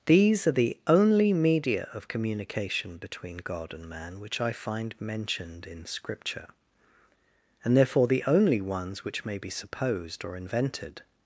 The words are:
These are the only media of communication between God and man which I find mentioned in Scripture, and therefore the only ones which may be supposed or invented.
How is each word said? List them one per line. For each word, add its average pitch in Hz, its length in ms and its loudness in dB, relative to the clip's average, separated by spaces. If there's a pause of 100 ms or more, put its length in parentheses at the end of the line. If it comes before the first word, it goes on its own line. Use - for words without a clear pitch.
These 202 420 6
are 156 40 4
the 127 260 2 (100)
only 208 440 6
media 160 600 2
of 107 140 -10
communication 104 920 -4
between 87 400 -12
God 85 360 -8
and 80 140 -14
man 82 320 -12
which 104 220 -8
I 117 100 0
find 110 480 -6
mentioned 107 680 -8
in 82 180 -14
Scripture, - 640 -10 (1160)
and 123 140 6
therefore 131 300 6
the 131 180 2
only 151 360 4
ones 95 440 -6
which - 200 -8
may 104 120 -6
be 95 140 -10
supposed 95 760 -6
or 92 100 -8
invented. 92 680 -4 (220)